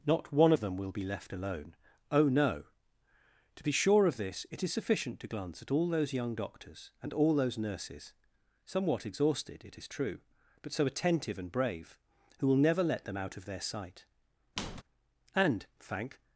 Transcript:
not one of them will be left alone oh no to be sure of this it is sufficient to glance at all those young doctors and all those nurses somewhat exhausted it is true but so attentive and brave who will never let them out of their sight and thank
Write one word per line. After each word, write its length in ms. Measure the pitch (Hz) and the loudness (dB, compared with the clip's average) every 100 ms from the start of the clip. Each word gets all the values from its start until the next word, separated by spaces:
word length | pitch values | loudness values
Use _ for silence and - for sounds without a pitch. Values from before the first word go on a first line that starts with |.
not 280 | 147 160 - | 2 2 2
one 200 | 143 160 | 6 8
of 100 | 156 | 8
them 160 | 101 92 | 2 -2
will 160 | 98 | -4
be 120 | 95 | -4
left 280 | 95 98 - | -4 -4 -6
alone 420 | 92 98 82 80 - _ _ _ | -6 -4 -6 -8 -18 _ _ _
oh 160 | 147 151 | 4 4
no 360 | 131 139 76 - _ _ _ _ _ _ _ _ - | 4 2 0 -10 _ _ _ _ _ _ _ _ -6
to 60 | |
be 80 | 151 | -2
sure 340 | 139 190 208 190 | 0 4 6 4
of 80 | |
this 320 | 139 95 - - | 0 -6 -8 -12
it 120 | 147 | -6
is 100 | 180 | -4
sufficient 460 | - - 208 120 - | -4 0 -2 -2 -8
to 80 | 110 | -8
glance 340 | 110 90 80 | -6 -6 -10
at 100 | - | -2
all 180 | 143 175 | 0 2
those 240 | 160 147 | 0 -2
young 220 | 131 120 | -2 -4
doctors 580 | 110 104 - - 82 - _ | -4 -6 -10 -20 -18 -20 _
and 100 | 147 | -8
all 220 | - 156 | 2 4
those 240 | 147 127 110 | 4 0 -2
nurses 540 | 107 92 - 73 - _ _ _ _ _ | -4 -6 -10 -14 -18 _ _ _ _ _
somewhat 400 | - 190 190 117 | -6 -2 0 -2
exhausted 600 | 110 - 151 139 - - | -4 0 2 2 -6 -14
it 120 | - - | -16 -16
is 120 | - | -14
true 320 | - 123 87 _ _ _ _ | -4 -4 -4 _ _ _ _
but 100 | - | -8
so 140 | - 135 | 0 0
attentive 520 | - 180 165 117 95 | 0 0 0 0 -6
and 120 | 90 | -4
brave 480 | 123 127 82 - - _ _ _ _ | -2 -2 -2 -10 -20 _ _ _ _
who 80 | 135 | 4
will 100 | 135 | 6
never 280 | 151 165 | 6 4
let 200 | 170 127 | 2 0
them 120 | - 98 | -4 -6
out 200 | 95 - | -6 -8
of 80 | |
their 160 | 98 92 | -10 -8
sight 440 | - 110 90 - _ _ _ _ _ - - - - _ _ _ _ 190 | -6 -8 -10 -14 _ _ _ _ _ -8 -8 -10 -16 _ _ _ _ 2
and 300 | 190 104 - _ | 2 2 -4 _
thank 420 | - 98 127 - _ | -8 -6 -6 -12 _